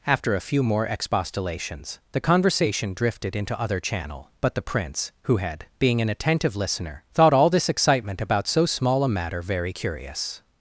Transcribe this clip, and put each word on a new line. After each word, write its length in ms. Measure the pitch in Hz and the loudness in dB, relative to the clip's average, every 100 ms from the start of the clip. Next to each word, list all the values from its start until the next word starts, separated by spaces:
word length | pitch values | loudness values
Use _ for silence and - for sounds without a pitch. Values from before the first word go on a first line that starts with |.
| - | 2
After 260 | 139 - | 0 2
a 80 | 98 | -2
few 220 | - 143 | 0 0
more 240 | 123 107 110 | 2 0 0
expostulations, 1120 | 110 - 104 90 - 92 85 - 82 - - _ | -4 -2 -2 -2 -6 -6 -6 -10 -10 -12 -16 _
the 80 | 131 | -4
conversation 760 | - 180 185 - 151 - 104 | 2 4 4 2 0 0 -4
drifted 400 | 90 117 - 98 | -2 -2 -2 -6
into 240 | 104 104 120 | -4 -4 -4
other 200 | 110 95 | -2 -2
channel, 500 | - 101 76 69 - _ | -2 -6 -6 -12 -16 _
but 140 | 131 | -2
the 60 | - | -2
prince, 500 | - 117 80 71 - _ | -4 -4 -4 -6 -8 _
who 140 | - 110 | 0 0
had 280 | 90 78 - _ | 0 -8 -16 _
being 220 | 131 117 | 2 4
an 80 | 113 | 0
attentive 480 | 104 156 160 147 101 | 0 0 2 0 -2
listener, 480 | 95 - 85 71 _ | -4 -4 -6 -10 _
thought 200 | - 160 | 6 6
all 160 | 135 165 | 8 6
this 180 | 175 - | 4 0
excitement 540 | - - 135 101 95 | 0 2 2 0 -6
about 260 | 104 104 - | 0 0 2
so 180 | 160 165 | 0 2
small 380 | - 127 135 | 0 0 2
a 60 | 139 | 2
matter 320 | 98 85 87 | 0 -2 -4
very 320 | 85 92 87 | -2 -2 -2
curious. 720 | - 98 73 67 - - - _ _ | -4 -6 -6 -8 -8 -8 -10 _ _